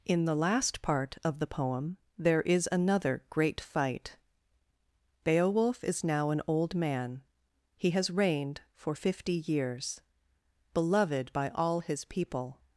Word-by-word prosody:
In 175 -4 +3
the 160 -1 +2
last 205 - +2
part 135 -3 -1
of 160 -3 -1
the 155 - -2
poem 140 +6 -3 0.2
there 165 -2 +4
is 175 +1 +3
another 180 -7 +2
great 155 -1 +1
fight. 135 -5 -3 1.1
Beowulf 205 +9 +3
is 180 -1 -1
now 150 -2 +1
an 150 0 0
old 160 +1 +1
man; 135 -7 -2 0.6
he 180 - +2
has 190 +1 +2
reigned 160 -7 +1
for 155 -1 -5
fifty 180 +1 -2
years, 135 -5 -2 0.7
beloved 165 - +2
by 140 -1 -1
all 165 +2 0
his 155 -4 -4
people. 135 -8 -5
160 Hz, 135 wpm, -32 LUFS, 145-180 Hz, 1.1 s, there